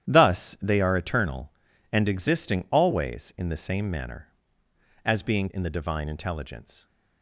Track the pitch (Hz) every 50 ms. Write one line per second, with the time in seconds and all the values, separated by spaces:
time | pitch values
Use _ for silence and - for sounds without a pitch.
0 | _ - 127 160 151 98 87 - - - - _ 95 98 104 101 95 92 92 90
1 | 87 - - 123 104 80 65 64 69 - _ _ _ _ _ _ _ _ - 107
2 | 107 104 98 92 - - 165 165 - - 104 90 - _ - 147 175 185 131 87
3 | 71 62 60 - - - - - 92 85 80 - - - 95 98 104 101 87 71
4 | 64 60 57 - - _ _ _ _ _ _ _ _ _ _ _ _ _ _ _
5 | _ 113 113 104 - - 110 101 95 92 - 95 90 82 73 87 78 87 78 78
6 | 73 76 78 76 - 92 85 78 67 - 62 57 - - - - - _ _ _
7 | _ _ _ _